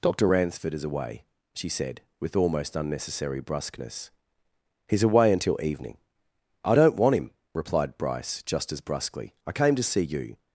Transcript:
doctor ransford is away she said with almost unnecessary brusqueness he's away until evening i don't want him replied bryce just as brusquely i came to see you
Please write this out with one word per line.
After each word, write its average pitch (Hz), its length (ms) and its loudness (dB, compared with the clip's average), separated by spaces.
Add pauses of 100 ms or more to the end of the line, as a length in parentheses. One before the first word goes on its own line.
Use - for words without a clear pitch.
doctor 92 260 2
ransford 90 480 2
is 76 120 -6
away 67 380 -6 (300)
she - 140 -8
said 65 340 -6 (200)
with 80 140 -6
almost 80 420 2
unnecessary 73 640 -4
brusqueness - 680 -10 (760)
he's 104 160 2
away 110 300 6
until 90 280 0
evening 69 360 -6 (680)
i 110 100 2
don't 151 240 6
want 120 200 4
him 67 160 -4 (200)
replied 76 460 -2
bryce 64 460 -6
just - 280 -4
as 71 80 -8
brusquely - 540 -8 (100)
i - 80 -8
came 147 220 2
to 127 80 0
see 101 220 0
you 69 340 -6 (180)